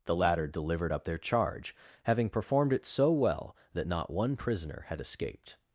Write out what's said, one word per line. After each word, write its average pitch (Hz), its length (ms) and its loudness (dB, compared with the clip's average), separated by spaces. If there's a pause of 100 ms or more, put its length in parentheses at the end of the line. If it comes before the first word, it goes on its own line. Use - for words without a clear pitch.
The 85 100 2
latter 85 320 2
delivered 80 460 -2
up 76 140 -4
their 82 140 -4
charge, - 580 -2 (280)
"having 117 260 2
performed 135 420 2
it - 140 0
so 147 260 4
well 120 440 0 (180)
that 85 140 -2
not 85 240 -2
one 113 260 0
prisoner 87 520 -4
had 82 120 -6
escaped." - 560 -6 (180)